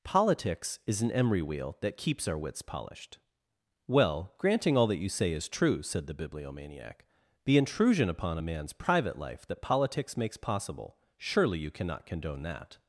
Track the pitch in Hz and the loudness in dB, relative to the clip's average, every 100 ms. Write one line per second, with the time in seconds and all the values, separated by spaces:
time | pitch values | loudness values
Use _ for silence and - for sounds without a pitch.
0 | - 190 214 165 104 82 - - - 104 | 4 4 4 2 0 -4 -6 -6 -2 2
1 | 117 127 123 98 76 73 67 - 104 - | 2 4 4 4 2 -2 -4 -4 -6 -2
2 | - 143 - 78 78 - - 69 55 - | -4 -2 -2 -2 -4 -8 -10 -8 -10 -14
3 | - - _ _ _ _ _ _ - 131 | -18 -20 _ _ _ _ _ _ 2 4
4 | 98 76 92 _ 190 226 165 131 113 90 | 4 2 -8 _ 0 2 4 6 4 4
5 | 92 - 92 78 - - 165 82 - - | -2 0 0 0 -4 0 2 2 -2 -6
6 | 73 73 73 76 71 71 73 71 57 - | -6 -8 -8 -8 -10 -10 -12 -14 -16 -18
7 | _ _ _ _ - 139 135 - 233 196 | _ _ _ _ 4 4 4 2 4 4
8 | 98 82 90 82 82 80 73 - - 175 | 2 0 -2 -2 -4 -4 -8 -6 2 2
9 | 104 - 69 62 - - - 135 139 - | 2 -6 -10 -10 -10 -10 0 2 2 -2
10 | 135 - 110 - - 101 - 71 52 _ | -6 -4 -4 -4 -4 -4 -4 -10 -14 _
11 | _ _ - - 156 82 76 - 92 78 | _ _ -2 2 2 2 -4 -4 -6 -6
12 | - 85 78 69 80 80 - - | -6 -6 -6 -6 -8 -8 -12 -20